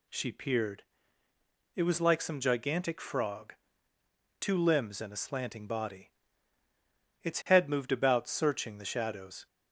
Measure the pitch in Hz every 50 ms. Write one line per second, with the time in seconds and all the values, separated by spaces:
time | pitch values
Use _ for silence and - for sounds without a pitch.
0 | _ _ - - - 127 110 - - 135 131 120 110 104 101 - _ _ _ _
1 | _ _ _ _ _ _ _ _ _ _ _ _ _ _ _ - 170 175 165 151
2 | 170 170 165 160 - - 156 139 123 131 123 120 120 139 151 175 180 175 160 -
3 | - - - 135 113 104 101 107 113 110 - _ _ _ _ _ _ _ _ _
4 | _ _ _ _ _ _ _ _ - - 196 180 170 170 160 143 120 104 101 -
5 | 113 101 104 - - - 143 131 127 120 - 110 104 101 113 110 110 104 98 92
6 | 95 _ _ _ _ _ _ _ _ _ _ _ _ _ _ _ _ _ _ _
7 | _ _ _ _ _ 165 - - - - 185 185 165 143 147 143 131 - 139 120
8 | 131 135 127 120 - - - - 160 151 135 - - 120 104 101 101 - - 127
9 | 113 110 104 98 95 95 92 - - _ _ _ _ _